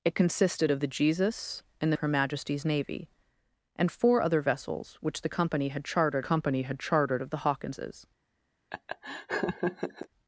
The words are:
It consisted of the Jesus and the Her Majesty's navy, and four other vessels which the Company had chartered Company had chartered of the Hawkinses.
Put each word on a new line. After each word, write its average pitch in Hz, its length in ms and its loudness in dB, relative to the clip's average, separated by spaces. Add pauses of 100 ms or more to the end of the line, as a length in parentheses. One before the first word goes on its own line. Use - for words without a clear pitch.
It 170 120 2
consisted 175 560 4
of 139 100 2
the 139 80 0
Jesus 165 720 0 (180)
and 156 120 2
the 151 60 2
Her 151 100 -2
Majesty's 143 560 0
navy, 151 460 -2 (640)
and 175 160 2
four 240 320 4
other 165 200 2
vessels - 580 -4
which - 220 -4
the 165 60 -4
Company 151 420 0
had 143 140 -6
chartered 143 400 0
Company 135 440 0
had 131 140 -4
chartered 135 420 2
of 131 100 -8
the 147 80 -4
Hawkinses. - 680 -4 (2250)